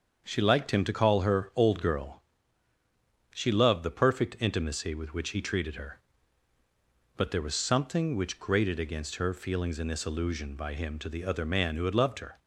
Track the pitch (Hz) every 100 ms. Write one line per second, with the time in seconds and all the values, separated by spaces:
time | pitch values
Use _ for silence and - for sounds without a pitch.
0 | _ _ - - 104 135 - 104 92 104
1 | 107 104 95 98 92 - 113 98 87 71
2 | 69 - _ _ _ _ _ _ _ _
3 | _ _ _ - 127 104 123 92 90 -
4 | 127 127 117 - 110 90 78 76 87 78
5 | 78 82 80 101 - 95 78 71 71 -
6 | _ _ _ _ _ _ _ _ _ _
7 | _ - 95 90 76 - - 127 143 170
8 | 160 110 87 - - 98 98 82 78 80
9 | 78 - 90 90 - 90 87 80 80 80
10 | 82 80 85 78 73 69 76 73 80 78
11 | 80 82 92 87 80 95 87 78 90 107
12 | 135 - - -